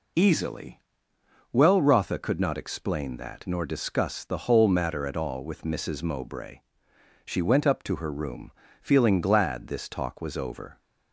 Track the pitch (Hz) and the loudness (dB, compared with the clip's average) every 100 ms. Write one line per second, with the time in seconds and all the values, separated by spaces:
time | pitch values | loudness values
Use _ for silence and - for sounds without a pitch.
0 | _ 165 196 117 80 55 - - _ _ | _ 4 4 4 0 -6 -14 -16 _ _
1 | _ _ _ _ _ 120 156 196 143 117 | _ _ _ _ _ 4 6 6 6 4
2 | 95 85 - 87 90 73 - - 101 82 | 2 -4 -2 -2 -2 -2 -8 -6 -4 -2
3 | 69 62 58 55 - 87 80 76 - - | -4 -6 -10 -10 -6 -4 -2 -4 -4 -2
4 | 82 - - 87 - 117 107 90 85 76 | -4 -6 -8 -6 4 6 6 4 0 -2
5 | 69 80 78 65 73 78 80 80 - 73 | -4 -4 -4 -6 -8 -6 -4 -4 -4 -4
6 | 82 69 62 65 53 - _ _ _ _ | -4 -4 -8 -10 -12 -16 _ _ _ _
7 | _ _ - 95 87 139 147 - - 82 | _ _ -6 -4 2 2 2 -2 -4 -4
8 | 80 73 73 62 55 _ _ _ - 139 | -4 -4 -6 -6 -14 _ _ _ 2 4
9 | 117 92 92 107 85 60 64 69 - - | 6 4 4 2 2 -4 -8 -8 -8 -6
10 | 64 - 80 71 65 57 50 - _ _ | -6 -6 -6 -4 -6 -8 -14 -18 _ _
11 | _ | _